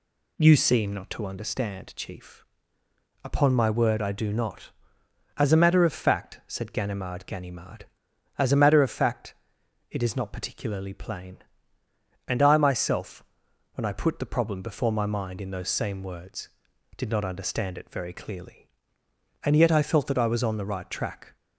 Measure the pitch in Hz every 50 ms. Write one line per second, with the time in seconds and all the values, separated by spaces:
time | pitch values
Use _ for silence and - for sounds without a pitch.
0 | _ _ _ _ _ _ _ - 156 156 156 139 - - 135 117 107 101 101 98
1 | 92 - - - 107 95 98 95 104 - - - 117 104 98 95 95 - - -
2 | - - 90 - - - - - _ _ _ _ _ _ _ _ _ _ _ _
3 | _ _ _ _ - 131 - - 147 135 131 123 113 110 107 117 117 110 110 107
4 | 107 101 101 101 110 104 104 113 117 104 - - - - _ _ _ _ _ _
5 | _ _ _ _ _ _ _ - 147 131 156 160 170 170 170 185 175 160 - -
6 | - 147 110 85 - _ - - _ _ - - 117 107 - 113 101 101 101 98
7 | 95 90 90 90 - - 107 92 90 90 87 85 85 87 - - - _ _ _
8 | _ _ _ _ _ _ _ - 135 120 135 143 147 147 156 151 139 127 - -
9 | 139 120 - - - - _ _ _ _ _ _ _ _ _ _ _ _ - 117
10 | 120 113 - 131 110 - - 107 - - - - - 117 104 98 98 98 98 _
11 | - - 104 90 92 92 92 - - _ _ _ _ _ _ _ _ _ _ _
12 | _ _ _ _ _ - 127 123 143 143 151 156 147 143 131 - - - 127 92
13 | 95 - - - - _ _ _ _ _ _ _ _ _ _ - 113 104 101 -
14 | - 165 - - 131 - - 131 113 113 101 92 95 113 - - 131 113 110 107
15 | 104 104 104 101 95 92 92 95 98 95 95 92 90 - - - 120 104 98 95
16 | 95 95 90 85 87 95 _ - - - _ _ _ _ _ _ _ _ - -
17 | 127 104 110 107 101 95 92 92 95 - - - 104 95 90 - - _ - 101
18 | 90 90 87 - - - 101 90 90 - - _ _ _ _ _ _ _ _ _
19 | _ _ _ _ _ _ _ _ - 147 147 151 165 165 165 151 151 - - 151
20 | 135 - 135 131 117 113 117 117 123 113 110 107 98 101 101 92 90 _ - -
21 | - 90 - _ - - _ _ _ _ _